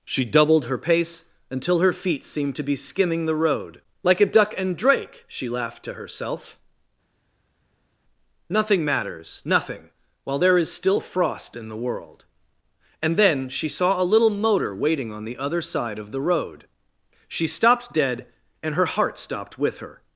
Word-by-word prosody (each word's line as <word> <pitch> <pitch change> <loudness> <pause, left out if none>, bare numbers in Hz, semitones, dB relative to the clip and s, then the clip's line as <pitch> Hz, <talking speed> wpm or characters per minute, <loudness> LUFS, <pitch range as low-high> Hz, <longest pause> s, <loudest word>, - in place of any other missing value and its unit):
She 130 - 0
doubled 150 +2 +5
her 125 +1 -3
pace 170 +2 +1 0.2
until 165 +7 +1
her 185 +1 +4
feet 170 -7 -3
seemed 140 -3 -1
to 150 - -3
be 145 0 -1
skimming 165 +3 +1
the 160 0 0
road. 155 -1 -1 0.2
"like 185 -1 +4
a 205 - +7
duck 210 +1 +4
and 185 -1 -2
drake," 270 +9 +1
she 130 - -5
laughed 120 -1 -5
to - - -7
herself. - - -8 1.9
"Nothing 210 -2 +2
matters, 100 - -3
nothing, - - -1 0.3
while 140 +1 -3
there 185 0 +5
is 170 -3 +2
still 190 +1 +3
frost 180 -9 -3
in 115 -2 -10
the 110 +2 -8
world." 125 - -7 0.8
And 160 +1 +1
then 160 -11 +4
she 135 +4 -2
saw 185 +3 +2
a 180 +1 +1
little 220 0 +6
motor 205 - 0
waiting 135 -2 -1
on 105 0 -10
the 115 +3 -8
other 145 +6 -2
side 110 -8 -2
of 105 0 -12
the 135 - -4
road. 175 +3 -2 0.6
She 165 - 0
stopped 240 +6 +4
dead 130 -5 -1 0.4
and 155 -1 -3
her 180 0 +3
heart - - -1
stopped - - -5
with - - -1
her. - - -14
160 Hz, 170 wpm, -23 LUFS, 130-185 Hz, 1.9 s, a